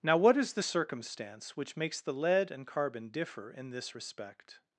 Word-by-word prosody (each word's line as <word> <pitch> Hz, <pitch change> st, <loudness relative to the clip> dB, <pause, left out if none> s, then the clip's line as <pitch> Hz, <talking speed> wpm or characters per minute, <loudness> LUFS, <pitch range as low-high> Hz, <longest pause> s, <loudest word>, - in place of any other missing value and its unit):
Now, 160 Hz, +1 st, +7 dB
what 230 Hz, +9 st, +10 dB
is 270 Hz, -4 st, +2 dB
the 205 Hz, -3 st, 0 dB
circumstance 120 Hz, -, -3 dB
which 140 Hz, -, -6 dB
makes 160 Hz, 0 st, -2 dB
the -, -, -3 dB
lead 180 Hz, +7 st, +3 dB
and 135 Hz, -1 st, -12 dB
carbon 130 Hz, -7 st, -3 dB
differ 160 Hz, +8 st, -6 dB
in 130 Hz, 0 st, -12 dB
this 125 Hz, 0 st, -7 dB
respect? -, -, -12 dB
155 Hz, 190 wpm, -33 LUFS, 130-180 Hz, -, what